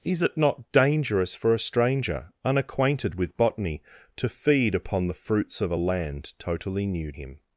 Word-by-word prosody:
"Is 180 -1 0
it - - +1
not 145 -6 +1
dangerous 130 -10 +3
for 115 - +3
a 115 - +1
stranger, 125 +3 0
unacquainted 135 -4 0
with 90 - -3
botany, 105 -9 0 0.3
to - - -1
feed 135 -8 +3
upon 95 0 -1
the 90 - -2
fruits 105 +3 -2
of 85 - 0
a 85 - 0
land 85 -5 -3
totally 95 +4 -3
new 80 -6 -4
him?" 70 0 -14
105 Hz, 165 wpm, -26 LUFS, 90-130 Hz, 0.3 s, dangerous